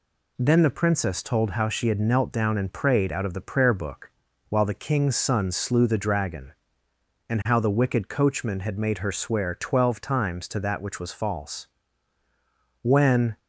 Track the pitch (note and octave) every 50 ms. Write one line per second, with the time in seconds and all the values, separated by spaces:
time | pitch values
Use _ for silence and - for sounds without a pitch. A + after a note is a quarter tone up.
0 | _ _ _ _ _ _ _ - B2+ C3+ D#3+ F3 E3 C#3 - - - E3+ E3 -
1 | - - - - - - B2+ A2 A2+ G#2 F2 A#2 A2 A2 - - - A2+ G#2+ G2+
2 | G#2+ A2 B2 C3 B2 - - A2+ A2 A2 G#2+ G#2 G2 F#2 - - - C#3 C3 G#2+
3 | F#2+ F2+ D2+ F#2 G2 F#2+ E2+ F#2 - - - C#3 C3 B2 A2 F#2 E2 C#2+ B1+ _
4 | - - _ _ _ _ _ _ _ _ G#2+ G#2+ G#2 G2+ G2+ _ - - D3+ D3
5 | C#3+ C#3 B2+ - - - B2+ A2 G2 F#2 F2 - - - B2 A#2+ B2 G#2+ A2+ G#2
6 | F#2+ G#2+ G2+ G2+ G2 F#2 E2 D2 C2+ C#2 - _ _ _ _ _ _ _ _ _
7 | _ _ _ _ _ - A#2 A2 - B2 B2 A#2 G#2+ G#2+ G2+ A2+ B2+ B2+ - A#2
8 | F#2+ _ - - C#3+ C#3+ C3+ - - A2+ G2 F#2+ F#2 G#2+ F#2+ G2+ A2 A2 G#2+ -
9 | G2 G2+ F#2 - - - A2+ G#2+ G2 F2+ F2 _ - - - B2+ B2+ B2 A#2 -
10 | - - C#3 C3 A2 F#2 F2 F2 - - - G#2+ F#2+ G2+ G#2 - F#2+ G2+ - -
11 | F2+ E2+ - - A2 G#2+ F#2 D2+ D2 - - - - _ _ _ _ _ _ _
12 | _ _ _ _ _ _ _ _ _ _ _ _ _ _ _ _ - A#2+ C3+ C#3+
13 | C#3+ C3+ B2+ B2 A#2+ A#2 G#2+ _ _